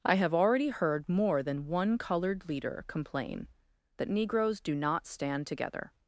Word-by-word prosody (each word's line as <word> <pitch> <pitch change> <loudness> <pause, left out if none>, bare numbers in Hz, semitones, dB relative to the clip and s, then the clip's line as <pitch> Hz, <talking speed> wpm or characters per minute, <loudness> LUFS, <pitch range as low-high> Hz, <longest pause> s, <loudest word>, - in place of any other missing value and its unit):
I 180 - +6
have 175 -3 +3
already 235 +12 +5
heard 150 - 0
more 185 -6 +3
than 145 0 -4
one 185 +8 +2
coloured 185 -1 -1
leader 140 -3 -4
complain 155 -3 -5 0.5
that - - -3
Negroes 220 0 +1
do 155 - -2
not 150 +1 0
stand 140 +1 -3
together. - - -5
180 Hz, 160 wpm, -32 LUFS, 150-205 Hz, 0.5 s, I